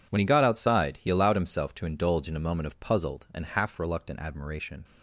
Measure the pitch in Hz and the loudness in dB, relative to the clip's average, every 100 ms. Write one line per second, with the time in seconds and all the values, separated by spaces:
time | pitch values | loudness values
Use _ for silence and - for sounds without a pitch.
0 | _ 104 98 147 131 110 120 113 76 - | _ 0 4 6 4 4 2 4 2 -2
1 | - 90 101 104 87 - 71 - 85 78 | 0 4 4 4 0 -2 -4 -4 -6 0
2 | 87 85 73 78 82 85 76 - - 110 | 2 2 0 -4 -2 -2 -4 -8 0 0
3 | 80 67 - - 82 - 107 - 82 82 | 0 -6 -12 -10 -4 -2 -2 -4 -4 -4
4 | - - 80 69 71 78 - 71 78 - | -6 -10 -8 -8 -8 -8 -10 -14 -16 -20